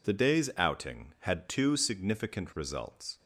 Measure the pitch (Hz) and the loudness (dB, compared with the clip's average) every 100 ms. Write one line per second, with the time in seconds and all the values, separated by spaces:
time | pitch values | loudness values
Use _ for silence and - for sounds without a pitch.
0 | - 98 127 160 139 - 85 71 69 58 | 0 4 4 4 2 2 2 2 -8 -10
1 | 57 - - 87 - - 139 147 - 95 | -16 -8 -2 -2 0 2 2 2 0 0
2 | 95 110 110 104 85 - 69 69 55 - | -2 -2 -2 -4 -6 -6 -4 -6 -8 -10
3 | - - | -14 -12